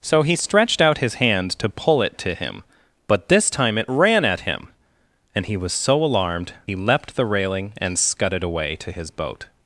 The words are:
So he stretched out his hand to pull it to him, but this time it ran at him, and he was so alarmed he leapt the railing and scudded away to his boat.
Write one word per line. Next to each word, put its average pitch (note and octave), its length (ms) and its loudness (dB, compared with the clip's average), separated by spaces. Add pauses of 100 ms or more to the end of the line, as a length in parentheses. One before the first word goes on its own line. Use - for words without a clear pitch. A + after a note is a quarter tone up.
So D#3 220 2
he E3 120 2
stretched - 460 2
out D#3 160 4
his A#2+ 180 -2
hand F#2+ 440 2
to A2 100 -2
pull D3 320 2
it - 180 -2
to F2+ 140 -4
him, G1+ 300 -10 (440)
but G2+ 220 2
this G3+ 200 4
time A2+ 280 0
it A2+ 100 -2
ran F3 380 2
at F#2 160 0
him, - 280 -6 (640)
and G2 100 -2
he G#2 100 -4
was F2+ 180 -4
so D3 300 0
alarmed F2+ 500 -2 (120)
he G2+ 100 -6
leapt G#2+ 400 0
the B2+ 100 0
railing G2 520 -2
and F2+ 200 -4
scudded F#2+ 460 0
away D#2+ 340 -4
to - 140 -10
his E2 180 -10
boat. C2+ 380 -8 (180)